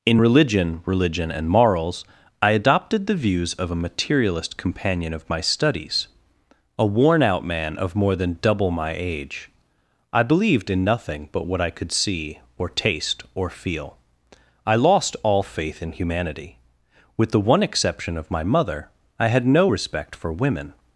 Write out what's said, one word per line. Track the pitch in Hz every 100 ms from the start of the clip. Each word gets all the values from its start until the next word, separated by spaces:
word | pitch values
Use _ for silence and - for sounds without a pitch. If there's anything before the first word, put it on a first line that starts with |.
In | - 117
religion | 117 131 147 104 85 82
religion | 90 95 90 80 82
and | 78 80
morals | 101 120 87 82 - - _ _ _
I | 107
adopted | 107 117 165 - 220 196
the | 196
views | 113 90 85
of | - 90
a | 85
materialist | 85 - - 147 107 82 -
companion | - 95 - 101 87 82
of | 80 -
my | 82
studies | - - 151 98 - - - _ _ _ _ _ _ -
a |
worn | 110 104 147 165
out | 120 90
man | 85 82 78 80
of | 92 104
more | 101
than | 92 90 85
double | 110 104 95
my | 82 80 82
age. | 90 78 69 - - _ _ _ _ _ _
I | 117
believed | 117 165 220 127 98
in | 92
nothing | 95 117 - 76 76
but | 90 85
what | 90
I | 85
could | - 82
see, | - - 87 76 - _ -
or | 90
taste, | - 120 78 - - -
or | - 90
feel. | - 92 78 71 - _ _ _ - _ _
I | 104 113
lost | 147 196 - -
all | 110 101
faith | 95 - 78 -
in | 82
humanity. | - 87 85 85 69 73 - _ _ _ _ _ -
With | 110
the | 110
one | 101 165
exception | 208 - 98 - - 82
of | 80
my | 82
mother, | 82 160 110 73 - _ _ -
I | 113
had | 127
no | 123 151 190
respect | 98 - 76 -
for | - 85
women. | 82 139 82 71 - _